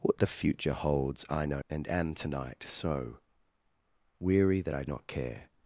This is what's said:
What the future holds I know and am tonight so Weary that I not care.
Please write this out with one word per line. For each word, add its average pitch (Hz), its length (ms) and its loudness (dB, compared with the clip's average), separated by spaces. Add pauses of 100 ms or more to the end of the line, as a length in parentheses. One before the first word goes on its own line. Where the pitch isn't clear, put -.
What - 160 2
the - 80 6
future - 480 0
holds 69 560 0
I 76 160 0
know 71 240 -2
and 76 180 -4
am 82 280 0
tonight 67 520 -6
so 65 520 -2 (1000)
Weary 95 420 4
that 76 140 -4
I 69 120 -2
not 71 220 -6
care. 60 440 -6 (140)